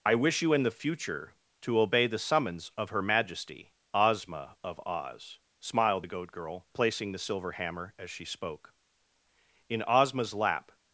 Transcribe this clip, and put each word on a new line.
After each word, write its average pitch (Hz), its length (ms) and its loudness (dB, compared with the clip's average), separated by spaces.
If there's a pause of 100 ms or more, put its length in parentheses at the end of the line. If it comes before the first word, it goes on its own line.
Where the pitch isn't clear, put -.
"I 110 120 6
wish 143 260 2
you 165 100 2
in 143 120 4
the 117 80 2
future 90 640 -6 (260)
to 117 180 2
obey 120 280 6
the 110 100 -2
summons 101 580 -2
of 107 140 -4
her 101 140 -2
Majesty, 101 720 -2 (180)
Ozma 98 680 2
of 85 160 -8
Oz," 69 580 -8 (220)
smiled 101 460 2
the 87 60 -12
Goat 90 280 -8
Girl, 82 400 -10
placing 110 400 0
the 92 60 -8
silver 95 340 -4
hammer 87 440 -6
as 92 140 -12
she - 140 -12
spoke, - 480 -10 (960)
in 113 180 -4
Ozma's 127 460 4
lap. 101 400 0 (220)